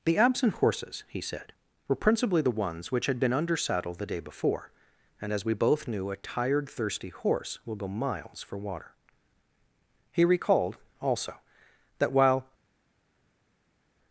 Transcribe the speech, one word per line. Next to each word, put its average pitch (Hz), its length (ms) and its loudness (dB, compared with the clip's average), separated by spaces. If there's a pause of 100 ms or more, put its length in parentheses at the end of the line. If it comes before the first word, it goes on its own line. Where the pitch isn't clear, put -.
The 170 140 4
absent 240 380 4
horses, - 520 0
he 92 140 -6
said, - 320 -10 (340)
were 139 80 2
principally 214 460 4
the 131 100 2
ones 87 400 -4
which 123 140 0
had 127 140 -2
been 120 140 2
under 165 220 0
saddle 90 380 -2
the 92 140 -6
day 92 120 -4
before, - 520 -4 (500)
and 104 120 -4
as 101 120 -2
we 110 100 2
both 117 340 2
knew, 98 220 -4
a 98 60 -6
tired, 139 520 -2
thirsty 104 400 -4
horse - 560 -4
will 113 100 -6
go 101 140 -6
miles 101 520 -6
for - 160 -10
water. 101 360 -8 (1200)
He 170 120 4
recalled, 170 520 2 (240)
also, - 340 -2 (640)
that 135 140 0
while 131 360 4 (1600)